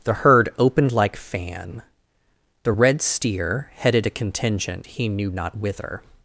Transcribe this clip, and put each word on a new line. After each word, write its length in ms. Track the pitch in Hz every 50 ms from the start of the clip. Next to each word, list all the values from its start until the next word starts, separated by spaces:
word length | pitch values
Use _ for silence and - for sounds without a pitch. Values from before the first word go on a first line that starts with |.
| _
The 100 | 120 107
herd 360 | - - 143 131 120 110 - -
opened 340 | - 123 131 - 151 147 131
like 240 | 117 113 104 101 -
fan. 680 | - - - - 95 90 90 87 90 92 - - 113 - _ _ _ _ _ _ _ _ _ _ _ _ _ _ _ _
The 80 | 120
red 320 | 104 104 123 131 139 151
steer 680 | - - - - - 113 98 92 85 85 98 135 143 - -
headed 300 | - - 127 117 117 107
a 40 | 117
contingent 800 | - - 117 101 - - - 113 104 92 - - 90 90 -
he 220 | - - - 120
knew 220 | 107 101 101 104 98
not 280 | 92 92 85 87 -
whither. 440 | 107 104 101 98 - - - - - - - - _